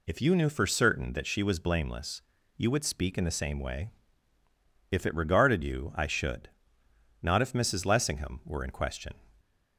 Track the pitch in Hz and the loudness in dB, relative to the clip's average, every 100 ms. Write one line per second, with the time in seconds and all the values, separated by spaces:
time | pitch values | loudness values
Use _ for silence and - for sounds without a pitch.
0 | - 80 135 185 151 - 101 - 120 - | -8 0 4 4 4 2 0 4 4 4
1 | 64 71 - - 101 87 87 85 67 60 | -4 -4 -4 -2 0 0 0 0 0 -6
2 | - - _ _ _ - 113 147 147 - | -10 -12 _ _ _ -2 0 0 -2 -2
3 | 92 98 85 - 73 71 65 65 104 - | -2 0 -2 -2 -4 -4 -4 -6 -8 -12
4 | _ _ _ _ _ _ _ _ _ 92 | _ _ _ _ _ _ _ _ _ -2
5 | - 80 78 95 135 101 71 64 71 - | -2 -2 4 6 6 4 0 -6 -6 -4
6 | 76 - 71 58 - _ _ _ _ _ | -2 -2 -4 -6 -14 _ _ _ _ _
7 | _ _ 85 95 127 123 117 92 95 110 | _ _ 2 2 2 0 -2 -2 4 4
8 | - 71 69 60 - 73 65 - 71 - | 4 -4 -6 -10 -8 -6 -6 -4 -6 -6
9 | - - - _ _ _ _ | -14 -14 -20 _ _ _ _